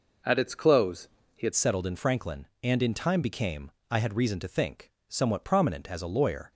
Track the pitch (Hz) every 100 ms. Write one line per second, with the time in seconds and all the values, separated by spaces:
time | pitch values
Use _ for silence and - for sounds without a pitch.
0 | _ _ 131 127 127 - 160 139 95 85
1 | - _ _ _ 113 - 131 95 92 90
2 | 131 127 92 71 69 _ 123 123 120 104
3 | 165 185 120 - 101 76 71 _ _ 117
4 | 110 104 123 95 92 - 92 - - _
5 | _ - 123 104 - 196 147 73 - 85
6 | 87 104 135 71 -